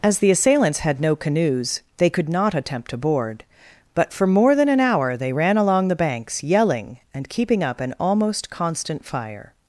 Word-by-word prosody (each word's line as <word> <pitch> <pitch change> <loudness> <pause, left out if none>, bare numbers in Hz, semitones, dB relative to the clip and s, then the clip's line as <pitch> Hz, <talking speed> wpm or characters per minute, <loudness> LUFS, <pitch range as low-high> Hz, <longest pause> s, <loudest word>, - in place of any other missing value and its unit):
As 205 -1 +4
the 200 -1 +4
assailants 225 - +4
had 150 -3 -2
no 155 0 +2
canoes, 145 -6 -1 0.2
they 175 0 +4
could 170 -2 -3
not 195 +4 0
attempt 130 -4 -6
to 125 - -7
board, 120 -6 -3 0.5
but - - 0
for 195 - +1
more 215 +9 +5
than 290 0 +3
an 270 -1 +3
hour 190 - +1
they 130 -1 -4
ran 175 +8 +2
along 190 -2 +2
the 180 - 0
banks 130 -9 -3
yelling 150 - 0 0.2
and 135 0 -9
keeping 235 -3 -1
up 130 -4 -4
an 130 0 -5
almost 205 +3 0
constant 165 -3 -5
fire. 110 -7 -9
165 Hz, 190 wpm, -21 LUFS, 130-205 Hz, 0.5 s, more